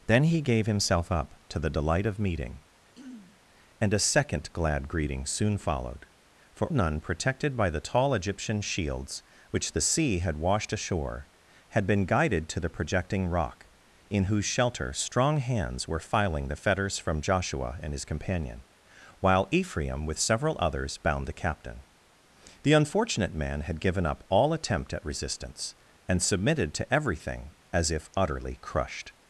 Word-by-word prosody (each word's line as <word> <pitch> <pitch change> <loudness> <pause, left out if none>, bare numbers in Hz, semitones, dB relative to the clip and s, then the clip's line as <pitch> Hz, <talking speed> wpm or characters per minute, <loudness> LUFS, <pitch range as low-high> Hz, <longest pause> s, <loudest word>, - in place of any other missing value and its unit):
Then 120 +6 +7
he 165 0 +4
gave 115 -6 +3
himself 100 -6 +2
up - - -2
to - - -4
the - - -1
delight 80 +7 +1
of 110 -3 -1
meeting, 95 -6 -3 1.2
and 110 -1 +2
a 105 - +4
second 85 - +3
glad 75 -4 -1
greeting 75 -5 -3
soon 100 +9 +1
followed; 65 -9 -5 0.5
for - - -2
Nun, 75 -1 +2
protected 130 - -1
by 105 -6 +2
the 75 -2 -4
tall 130 - +2
Egyptian 105 0 -1
shields 70 -10 -4 0.3
which - - -1
the - - -1
sea 145 - +4
had 85 -4 -2
washed 100 +7 0
ashore, 70 - -4 0.4
had 95 - +1
been 100 -2 +3
guided 80 -1 +3
to - - -4
the - - -2
projecting 95 0 -1
rock 85 -3 -3 0.4
in 100 -2 +2
whose 105 +1 +1
shelter 120 - +1
strong 125 - +2
hands 110 - -2
were 80 - -3
filing 85 - 0
the 75 - -5
fetters 100 +2 +1
from 80 -3 -2
Joshua 75 -8 -1
and 75 - -6
his 70 - -5
companion, 80 -6 -5 0.6
while 95 0 +5
Ephraim, 75 - -1
with 80 0 -5
several 150 +8 +3
others, 70 -6 -1
bound 70 -1 -1
the - - -6
captain. - - -5 0.8
The 145 - +6
unfortunate 175 - +3
man 70 -1 -3
had 80 +1 -6
given 95 +1 +1
up 70 -4 -3
all 145 +3 +5
attempt 160 - -2
at - - -6
resistance - - -5 0.3
and 90 -1 +2
submitted 100 - +3
to - - -3
everything - - -1 0.2
as 85 -2 +2
if 80 0 -4
utterly 65 -9 -1
crushed. - - -4
90 Hz, 160 wpm, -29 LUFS, 75-105 Hz, 1.2 s, Then